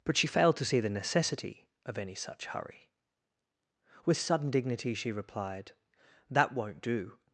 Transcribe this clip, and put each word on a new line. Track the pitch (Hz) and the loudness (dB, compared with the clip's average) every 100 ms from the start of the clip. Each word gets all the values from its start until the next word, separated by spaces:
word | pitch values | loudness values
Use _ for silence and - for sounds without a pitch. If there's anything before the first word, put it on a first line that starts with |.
But | - - | 0 0
she | 156 | 2
failed | - 170 156 | 6 6 6
to | |
see | 135 127 | 2 2
the | 107 | 2
necessity | 101 - 170 160 135 104 - _ _ | -2 0 0 2 -4 -8 -12 _ _
of | - 110 | -8 -8
any | 95 | -8
such | 92 - - - | -10 -12 -12 -8
hurry. | - - - _ _ _ _ _ _ _ _ _ _ _ - - | -8 -8 -16 _ _ _ _ _ _ _ _ _ _ _ -4 0
With | 156 | 0
sudden | - 165 143 | 2 0 2
dignity | 131 127 120 123 | 0 0 -2 -2
she | 110 120 | -4 -4
replied: | 104 98 110 98 95 - _ _ _ _ _ _ | -6 -6 -6 -6 -8 -12 _ _ _ _ _ _
"That | 135 143 | 2 2
won't | 131 107 76 | 0 -4 -6
do. | 117 117 90 - _ | -2 -2 -4 -14 _